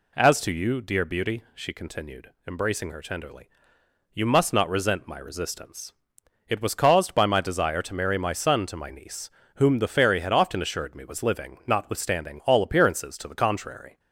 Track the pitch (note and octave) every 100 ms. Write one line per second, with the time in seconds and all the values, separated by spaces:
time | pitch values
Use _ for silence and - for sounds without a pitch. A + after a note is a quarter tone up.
0 | _ - B2+ C#3+ - E2 G#2 C3 - F#2+
1 | E2 E2+ F#2+ A#2 _ - - - D#2+ -
2 | D2+ B1+ - _ - F2 G#2 G2+ F2 D#2
3 | - F2+ D2+ C2 - _ _ _ _ _
4 | _ - A2 D3 - A2 E2+ F#2+ G2 F2+
5 | - C#2+ C2+ E2+ E2+ - - - - _
6 | _ _ _ _ _ G#2+ G#2+ - C#3 F3
7 | F#3 - G#2 G2 F#2+ F2 D#2+ D#2+ - F#2+
8 | F#2+ G2 F2+ E2 - C3+ F#2+ E2+ C#2 C2+
9 | - - - _ _ - C#3 C3 A2 -
10 | A#2+ F#2 F2 A#2+ F#3 F#2+ E2 - C#2+ -
11 | C2+ D#2+ A#2 G2+ C2 C2 - G#2+ - G#2
12 | - F2 D#2 D2 - B2 F#2+ E3 C#3+ -
13 | C#2+ - D#2 - A2+ G#2 - - C2+ _
14 | _